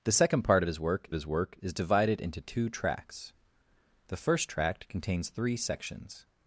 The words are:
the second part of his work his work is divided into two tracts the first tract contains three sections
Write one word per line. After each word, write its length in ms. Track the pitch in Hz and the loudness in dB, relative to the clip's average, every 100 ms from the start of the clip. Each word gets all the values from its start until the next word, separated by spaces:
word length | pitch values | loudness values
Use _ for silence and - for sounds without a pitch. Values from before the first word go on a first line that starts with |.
the 80 | - | 2
second 300 | 104 170 143 | 4 4 4
part 220 | 107 95 | 6 4
of 60 | 85 | 4
his 120 | 80 | 0
work 300 | 80 95 - | 0 0 -2
his 120 | 80 76 | -6 0
work 320 | 78 90 - | 0 0 -4
is 120 | 95 | -6
divided 480 | 80 87 101 110 107 | -4 2 4 4 0
into 180 | 85 80 | -4 -8
two 300 | - - 117 | -6 -4 -4
tracts 640 | - 87 67 - - - _ _ _ _ _ _ _ _ | -2 -4 -4 -10 -18 -18 _ _ _ _ _ _ _ _
the 80 | 92 | -6
first 320 | - 165 - | 0 0 0
tract 400 | - 80 - - | -2 -2 -2 -8
contains 400 | 95 90 87 85 | -6 -2 -2 -4
three 300 | - 120 120 | -4 -2 -2
sections 680 | - - - - - - - _ | -4 -6 -6 -12 -14 -18 -20 _